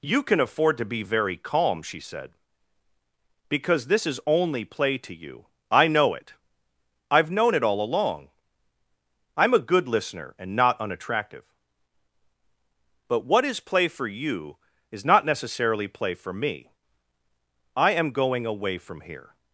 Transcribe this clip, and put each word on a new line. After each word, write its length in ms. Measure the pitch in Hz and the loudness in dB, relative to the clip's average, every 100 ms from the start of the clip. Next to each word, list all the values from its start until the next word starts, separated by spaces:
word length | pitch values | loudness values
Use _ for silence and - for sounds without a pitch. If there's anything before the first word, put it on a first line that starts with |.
"You 220 | 139 247 | 0 -2
can 160 | - 185 | 2 2
afford 400 | 120 - 156 131 | 2 2 2 2
to 60 | |
be 180 | 107 113 | -4 -6
very 340 | 95 110 101 90 | -2 0 0 -4
calm," 460 | - 151 160 85 | -4 -2 0 -2
she 180 | 76 82 | -8 -14
said, 320 | - 78 67 _ _ _ _ _ _ _ _ _ _ _ _ | -12 -12 -14 _ _ _ _ _ _ _ _ _ _ _ _
"because 380 | 147 - 160 120 | -4 0 -2 2
this 180 | 214 170 | -2 -2
is 120 | 123 - | -4 0
only 380 | 160 175 131 | 2 2 -4
play 320 | 101 - 139 135 | -8 -2 -2 -2
to 180 | - | -10
you; 340 | 82 76 60 _ _ _ | -16 -14 -16 _ _ _
I 180 | 120 160 | 4 6
know 260 | 151 135 | 6 4
it. 200 | 80 - - _ _ _ _ _ _ _ | 2 -12 -20 _ _ _ _ _ _ _
I've 200 | 151 160 | 4 4
known 240 | 196 233 | 2 2
it 80 | 175 | 2
all 200 | 113 101 | 2 0
along. 480 | 107 175 175 78 67 _ _ _ _ _ _ _ _ _ _ - | -2 0 -2 -4 -12 _ _ _ _ _ _ _ _ _ _ 0
I'm 160 | 214 | 4
a 140 | 233 120 | 4 4
good 240 | 180 135 | 2 2
listener 440 | 113 - 92 69 - | -2 -2 -12 -14 -12
and 180 | 92 107 | -6 2
not 240 | 123 120 | 2 2
unattractive. 760 | 107 87 - 113 104 - _ _ _ _ _ _ _ _ _ _ _ _ _ _ _ _ _ | -6 -8 -4 -4 -4 -16 _ _ _ _ _ _ _ _ _ _ _ _ _ _ _ _ _
But 180 | 120 123 | -4 2
what 180 | 214 | 2
is 160 | 277 226 | 2 -6
play 280 | - 185 170 | -2 0 0
for 200 | - 117 | -2 -8
you 480 | 101 151 98 76 - _ _ _ | -6 -6 -6 -8 -18 _ _ _
is 140 | 104 | -6
not 220 | 131 196 147 | 4 4 4
necessarily 640 | 143 120 - 117 107 101 | -4 -4 -2 0 0 -4
play 260 | - 98 | -4 -6
for 180 | 87 95 | -4 -10
me. 380 | 95 143 76 - _ _ _ _ _ _ _ _ _ _ - | -6 -6 -8 -16 _ _ _ _ _ _ _ _ _ _ 0
I 160 | 175 | 2
am 200 | 170 160 | 2 -2
going 340 | 131 131 123 117 | 0 -2 -2 -4
away 320 | 104 101 90 | -4 -4 -6
from 240 | - 80 | -10 -16
here." 340 | 85 69 - _ _ | -14 -18 -18 _ _